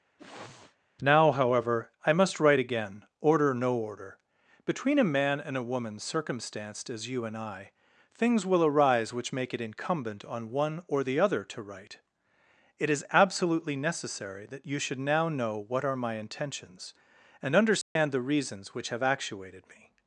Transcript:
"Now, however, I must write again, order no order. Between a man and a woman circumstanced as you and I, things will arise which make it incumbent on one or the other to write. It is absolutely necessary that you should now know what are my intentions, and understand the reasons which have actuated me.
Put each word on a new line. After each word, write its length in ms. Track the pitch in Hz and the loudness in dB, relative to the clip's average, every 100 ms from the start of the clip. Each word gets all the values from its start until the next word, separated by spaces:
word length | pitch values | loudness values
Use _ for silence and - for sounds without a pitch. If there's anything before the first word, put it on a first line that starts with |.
| _ _ - - - - - _ _ - | _ _ -18 -16 -16 -18 -20 _ _ 0
"Now, 300 | 131 151 156 | 6 8 8
however, 580 | 131 123 123 117 117 - _ - | 4 4 2 2 -2 -2 _ 2
I 60 | |
must 280 | 160 185 - | 4 4 6
write 200 | 151 139 | 6 6
again, 480 | 120 117 104 101 _ _ | 2 -4 -4 -12 _ _
order 320 | 151 156 147 | 2 4 4
no 220 | 123 127 123 | 2 0 0
order. 420 | 107 98 98 - _ _ _ _ - | -4 -10 -16 -18 _ _ _ _ -6
Between 320 | 160 262 294 | -2 2 2
a 60 | |
man 360 | 208 139 139 143 | 4 2 2 0
and 160 | 160 131 | -4 -6
a 80 | |
woman 360 | 120 127 113 104 | -2 -4 -4 -8
circumstanced 920 | - 160 156 123 - 113 104 104 - | -4 -4 -4 -8 -8 -10 -10 -12 -10
as 180 | 113 113 | -10 -6
you 160 | 127 | -6
and 140 | 113 110 | -6 -8
I, 340 | 110 95 98 _ _ _ _ | -10 -12 -16 _ _ _ _
things 320 | - 233 226 185 | -2 2 2 4
will 200 | 180 156 | 4 4
arise 480 | 147 139 123 110 | 6 6 4 0
which 180 | 120 - | -6 -6
make 220 | 135 127 | -6 -4
it 80 | 117 | -6
incumbent 640 | 113 107 - 165 113 101 - | -6 -8 -4 -4 -4 -10 -10
on 240 | 120 113 | -8 -6
one 320 | 131 151 160 - | -2 -2 -4 -2
or 160 | 143 | -2
the 160 | 131 135 | 0 2
other 240 | 202 135 | 2 2
to 180 | 95 - | -4 -12
write. 380 | 101 95 101 - _ _ _ _ _ _ _ _ | -12 -14 -16 -20 _ _ _ _ _ _ _ _
It 100 | 151 | 0
is 160 | 143 - | 0 4
absolutely 640 | 160 190 - 180 165 156 139 | 6 6 4 0 0 -2 -4
necessary 720 | 147 - 113 - 101 98 104 | -4 -4 -10 -10 -10 -12 -14
that 180 | 139 - | -14 -6
you 140 | 143 | -6
should 200 | - 127 | -4 -4
now 300 | 139 156 165 | 0 0 0
know 360 | 147 113 107 104 | -2 -2 -4 -4
what 180 | 127 139 | -4 -2
are 100 | 131 | -4
my 200 | 120 110 | -4 -6
intentions, 800 | 107 - 143 - - - - _ _ _ _ _ | -10 -8 -8 -10 -16 -18 -18 _ _ _ _ _
and 140 | 135 165 | 2 2
understand 560 | 226 190 - 160 151 | 4 0 0 0 2
the 100 | 131 | 0
reasons 520 | 127 147 127 101 98 | 0 0 -2 -10 -12
which 160 | 123 - | -10 -6
have 140 | 120 | -2
actuated 600 | 131 135 - 104 95 92 _ | 0 0 -4 -10 -12 -18 _
me. 220 | - _ _ | -20 _ _